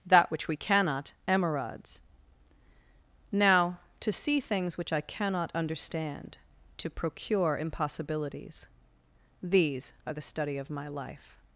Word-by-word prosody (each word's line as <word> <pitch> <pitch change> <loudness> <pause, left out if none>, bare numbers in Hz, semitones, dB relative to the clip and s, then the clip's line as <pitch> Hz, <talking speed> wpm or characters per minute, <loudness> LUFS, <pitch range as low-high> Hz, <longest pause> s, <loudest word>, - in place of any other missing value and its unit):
that 180 -1 +8
which 160 - -4
we 160 - 0
cannot 155 -6 +2
emerods. 170 -7 0 1.3
Now, 185 -3 +6 0.2
to 215 - 0
see 290 +5 +2
things 185 -7 -2
which 170 -2 -5
I 155 - +2
cannot 180 0 -3
understand, 160 -1 -3 0.4
to - - -2
procure 165 0 0
impossibilities, 155 -1 -5 0.8
these 165 -8 +2
are - - -4
the 150 - -8
study 145 -1 -3
of 140 +2 -7
my 145 0 -6
life. 145 -2 -10
160 Hz, 120 wpm, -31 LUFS, 150-185 Hz, 1.3 s, that